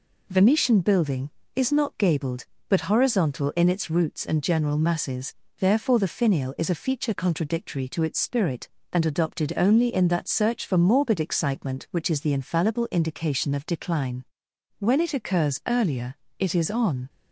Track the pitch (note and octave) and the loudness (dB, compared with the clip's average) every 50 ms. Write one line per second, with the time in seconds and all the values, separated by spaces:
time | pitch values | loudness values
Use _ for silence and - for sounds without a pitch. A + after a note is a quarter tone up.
0 | _ _ _ _ _ _ F3+ F#3 F#3+ A#3 D4 D4+ - - A#3 G3 E3+ G#3 G3 F#3 | _ _ _ _ _ _ 4 6 6 6 6 4 2 2 2 4 4 4 2 2
1 | D#3+ C#3 C3+ B2+ C3+ D3 - - - _ _ C4 B3+ - D4 D4 D4 - _ - | 2 0 -2 -4 -4 -8 -10 -18 -20 _ _ -2 -2 0 2 0 0 -2 _ 0
2 | G#3 F3+ D3+ C#3 C#3 C3 B2 B2 - _ - - - _ G3 F3 E3 E3 G#3 A#3+ | 2 2 2 2 0 -4 -4 -6 -8 _ -20 -20 -2 _ 0 0 2 2 2 2
3 | C4 C4 - G3 E3 D3 C#3 - C#3+ C#3+ - - F3 F3 F3+ G3 - - D#3+ F3 | 2 2 2 2 0 0 0 -2 -4 -2 2 2 2 2 2 0 -4 -2 0 0
4 | F3 D3 _ - - - D#3+ D3+ - - E3+ D#3+ D3+ D3 D3 D3+ D#3 E3+ E3+ D#3 | 0 0 _ -8 -4 -2 -2 -2 0 0 0 0 0 0 0 0 0 0 0 -2
5 | - C#3 B2+ B2+ C3 - - - - - _ _ F#3+ F#3 G#3 A3 - - B3+ A3+ | -4 -6 -6 -6 -8 -10 -14 -18 -20 -20 _ _ 0 2 2 0 0 0 0 2
6 | G3+ E3+ - - A#3+ A3 G3 D3 C3 C3 C3+ - E3+ F3 F3 - - C4 C4 - | 0 -2 -2 0 2 2 2 2 0 -2 -2 -4 -2 -2 -2 -2 -2 -4 -4 -4
7 | - - G3+ - F3+ F#3 E3 - D#3+ C#3+ E3 E3 _ - - C#3 C3 B2+ - E3+ | -4 -6 -4 -2 0 -2 0 0 -2 -2 -2 -4 _ -6 -6 -6 -4 -4 -2 -2
8 | D#3+ - - - - - - A#3+ G3+ D3+ B2+ - - _ _ - - _ - E3+ | -2 -2 -2 -6 -8 -2 0 0 0 0 -2 -4 -10 _ _ -20 -16 _ 0 0
9 | D3+ D#3+ C#3+ - D#3+ - _ - D#3 C#3 - - F3+ G3+ G#3+ A3+ B3 A#3+ - F#3 | 0 2 0 0 -2 -2 _ -4 -4 -2 0 2 4 4 4 4 4 2 2 0
10 | F3+ E3+ E3+ F3 - - - - G#3 A3 A#3 - - - F#3+ E3+ F3 F#3 A3+ C#4 | 2 2 2 0 -2 -6 -4 0 0 -2 -2 -4 -4 0 2 2 4 4 2 2
11 | C#4+ - G#3 - D#3 _ - - - C#3+ C3+ - - C3+ C3 C3+ - _ - - | 2 0 0 -2 -2 _ -4 -2 -2 -2 -2 -2 -4 -6 -6 -6 -8 _ -6 -4
12 | - - D#3+ C#3+ - D#3 C#3+ C#3 C3 - - E3 F3+ A3 G#3+ A#3+ A#3 - - F3 | -2 -2 -4 0 0 0 0 0 -2 -2 -2 0 0 0 0 -2 -4 -2 0 0
13 | D#3+ D#3 - - E3 D#3+ C#3 - - C#3 C#3 C#3+ - - F3 - - - E3+ D3+ | 0 0 -4 -4 -4 -2 -2 -2 -2 -2 -2 -4 -2 -4 -6 -6 -2 -2 -2 -2
14 | C3+ B2+ B2 B2+ - _ _ _ _ _ _ _ _ _ _ _ G3+ G#3 B3+ D4 | -2 -4 -6 -8 -10 _ _ _ _ _ _ _ _ _ _ _ 0 0 2 2
15 | F4 D#4+ - B3 _ - G3 F3 D#3 D3 C#3 - _ - A#3+ B3 A3+ E3+ C3+ A#2+ | 0 0 -2 -6 _ 0 0 2 2 0 -2 -4 _ -2 0 0 0 0 -2 -2
16 | A#2+ B2 C3+ _ _ - _ _ G3 E3+ - F3 D#3+ - G#3+ A#3+ A#3+ F#3 C3+ B2 | -4 -8 -10 _ _ -20 _ _ -4 -2 0 0 -2 0 -2 0 0 0 0 -2
17 | B2+ - _ _ _ _ | -6 -10 _ _ _ _